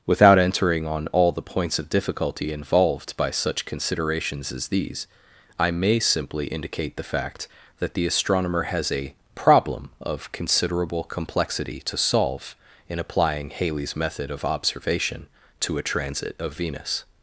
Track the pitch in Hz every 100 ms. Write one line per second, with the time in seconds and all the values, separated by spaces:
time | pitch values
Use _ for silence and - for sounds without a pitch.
0 | - 90 101 95 90 - 92 82 78 78
1 | 78 90 87 82 - - 85 - 76 98
2 | - 85 78 - 76 73 71 90 90 71
3 | - - 71 - 87 - - 76 - 85
4 | 80 80 - 73 67 64 - 98 - -
5 | - _ _ - _ - 87 85 95 117
6 | - 80 71 76 73 80 76 - 76 -
7 | - 71 65 - - - - _ 85 -
8 | 87 - - 95 90 85 80 90 78 69
9 | 69 - _ - - 143 78 64 - -
10 | - 76 - - 85 - 87 87 87 85
11 | - - 85 - 85 - 73 73 - -
12 | - 117 78 67 - - - - _ 85
13 | - 95 82 73 73 - 87 76 71 76
14 | 80 - 71 71 73 78 - - - 85
15 | - - 73 _ - _ - 76 - 78
16 | 69 71 - - 82 76 82 73 - -
17 | - _